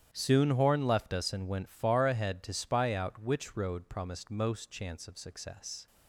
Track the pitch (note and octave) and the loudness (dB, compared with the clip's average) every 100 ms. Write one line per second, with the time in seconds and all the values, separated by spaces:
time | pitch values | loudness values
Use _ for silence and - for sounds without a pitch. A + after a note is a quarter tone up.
0 | _ - - C3+ D3 B2+ C#3 D3 C3 A2 | _ -6 4 6 6 4 4 4 4 2
1 | - F#2 - G2 F#2 G2 F#2+ - A2 A#2+ | 2 -4 -2 -4 -2 -4 -4 -2 2 4
2 | C3+ A#2+ G2+ F#2 - F#2+ - A#2+ B2 G2 | 4 2 -2 -4 -6 -8 -2 0 2 0
3 | F#2+ - A2 C#3+ - - F#2+ F2 F2+ - | -2 -6 -4 -4 -4 -4 -2 -4 -6 -8
4 | F2+ F2 - G#2 A2 A2+ - - F#2 E2 | -6 -8 -8 -2 0 -2 -8 -8 -8 -8
5 | - F2+ - - F#2 F#2 - - - _ | -12 -14 -14 -12 -14 -12 -12 -14 -16 _